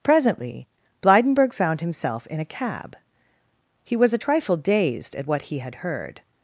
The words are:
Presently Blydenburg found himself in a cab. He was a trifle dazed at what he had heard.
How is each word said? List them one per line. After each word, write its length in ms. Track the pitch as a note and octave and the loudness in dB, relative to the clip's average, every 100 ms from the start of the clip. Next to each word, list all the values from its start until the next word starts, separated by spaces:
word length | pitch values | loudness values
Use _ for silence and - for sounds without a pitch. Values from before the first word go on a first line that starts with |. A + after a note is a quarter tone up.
Presently 640 | - D#4+ B3+ - B2 A#2+ B2+ _ _ _ | 4 4 2 -2 -8 -12 -16 _ _ _
Blydenburg 500 | F#3+ G3+ B3 C4+ C4 | 4 6 6 2 2
found 300 | - E3+ D#3+ | 2 -2 0
himself 440 | E3+ E3 C#3 A#2 - | -4 -4 -4 -4 -6
in 120 | D#3 | -8
a 40 | D#3 | -8
cab. 500 | - B3 A#2 - - _ _ _ _ _ _ _ _ | -6 -6 -6 -12 -18 _ _ _ _ _ _ _ _
He 140 | _ A#3 | _ 2
was 180 | A#3 | 2
a 40 | A3+ | 2
trifle 400 | - D#4 - E3+ | 0 0 2 0
dazed 600 | E3 G#3+ E3+ A#2 - - | 2 2 2 -2 -8 -8
at 120 | |
what 180 | C3+ D3 | -4 -4
he 160 | - C#3+ | -4 -8
had 160 | B2+ | -8
heard. 460 | C3 F3+ C3 C#2 - _ _ | -10 -8 -6 -8 -14 _ _